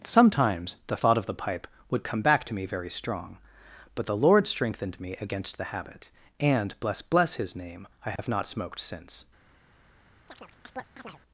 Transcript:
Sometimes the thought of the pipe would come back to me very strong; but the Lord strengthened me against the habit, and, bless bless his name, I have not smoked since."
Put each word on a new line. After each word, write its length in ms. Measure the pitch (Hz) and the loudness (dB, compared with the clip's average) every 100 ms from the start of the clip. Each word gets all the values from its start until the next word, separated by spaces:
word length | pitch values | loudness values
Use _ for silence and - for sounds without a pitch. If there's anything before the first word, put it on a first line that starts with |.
Sometimes 720 | - 233 233 - 120 87 90 - - | 6 8 8 8 2 2 -4 -8 -6
the 100 | 113 | 2
thought 220 | 113 117 | 4 4
of 80 | 101 | 2
the 80 | |
pipe 340 | 98 - 90 - _ _ | -6 -6 -6 -10 _ _
would 160 | 120 - | -4 -2
come 160 | 110 | 0
back 240 | 147 151 - | 4 2 0
to 80 | |
me 120 | 104 92 | -6 -4
very 240 | 95 87 | -6 -6
strong; 480 | - - 95 90 95 - - - - - - | -8 -6 -6 -8 -18 -20 -20 -20 -20 -12 -8
but 100 | 107 | -4
the 100 | 104 | 4
Lord 320 | 147 208 - | 6 6 4
strengthened 500 | - 120 101 98 - | -2 -2 -2 -6 -6
me 200 | 92 95 | -10 -8
against 380 | 104 98 92 - | -6 -6 -6 -8
the 180 | 95 95 | -8 -8
habit, 340 | - - - _ - _ | -10 -16 -20 _ -20 _
and, 340 | 143 127 101 - | 2 2 0 -4
bless 220 | 110 101 | -4 -4
bless 320 | - 170 170 | 2 2 2
his 200 | - 98 | -2 -6
name, 320 | 90 87 87 101 _ 110 | -6 -12 -14 -18 _ -8
I 60 | |
have 180 | 98 - | -6 -2
not 180 | 104 - | -2 -2
smoked 320 | - 85 - | -4 -6 -6
since." 460 | - 85 82 - - _ _ _ _ _ _ _ _ _ _ 269 196 - - 254 247 - 240 143 _ | -6 -8 -12 -16 -16 _ _ _ _ _ _ _ _ _ _ -20 -20 -20 -14 -14 -14 -18 -18 -18 _